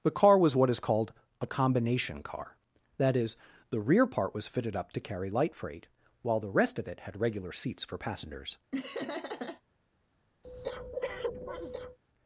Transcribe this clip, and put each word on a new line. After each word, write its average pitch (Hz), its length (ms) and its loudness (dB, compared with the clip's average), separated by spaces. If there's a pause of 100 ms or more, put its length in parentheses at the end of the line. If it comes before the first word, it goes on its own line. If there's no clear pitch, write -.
The 165 80 4
car 202 260 8
was 160 180 6
what 131 160 6
is 117 80 0
called 110 340 0 (260)
a 120 80 -2
combination 123 760 0
car; - 340 -12 (400)
that 135 180 4
is, 117 220 0 (320)
the 117 100 -2
rear 175 280 6
part - 260 0
was 107 140 -4
fitted 113 280 -4
up 90 180 -4
to - 60 -4
carry 95 300 -6
light 127 240 0
freight, 82 360 -12 (340)
while 113 180 2
the 104 80 -8
rest 175 300 2
of 107 100 -6
it 87 120 -10
had 95 200 -12
regular 104 320 0
seats - 320 -4
for - 140 -8
passengers. 76 580 -8 (3750)